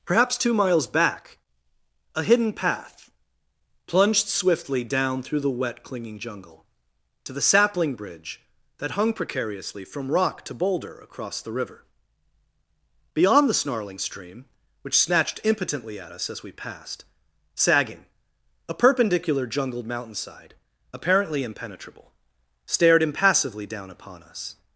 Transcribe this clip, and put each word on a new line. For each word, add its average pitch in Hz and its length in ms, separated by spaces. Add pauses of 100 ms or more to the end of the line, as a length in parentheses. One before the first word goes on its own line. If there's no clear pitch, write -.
Perhaps 233 320
two 240 160
miles 185 340
back, - 500 (760)
a 160 80
hidden 226 300
path - 580 (760)
plunged 104 420
swiftly 151 560
down 131 380
through 147 200
the 139 80
wet, 123 340
clinging 113 340
jungle 98 480 (580)
to 135 100
the 131 80
sapling 180 520
bridge 90 480 (380)
that 147 120
hung 214 220
precariously 107 720
from 135 260
rock 170 340
to - 100
boulder 127 440
across - 420
the 113 100
river. 123 340 (1300)
Beyond 220 340
the 226 60
snarling 104 460
stream, 95 460 (360)
which - 160
snatched - 460
impotently 120 560
at 87 140
us 92 200
as 104 120
we 101 100
passed, - 500 (520)
sagging, 143 500 (640)
a 170 60
perpendicular 180 720
jungled 123 400
mountainside, 110 680 (380)
apparently 175 500
impenetrable, 104 680 (560)
stared 165 360
impassively 147 640
down 98 260
upon 90 320
us. - 340 (200)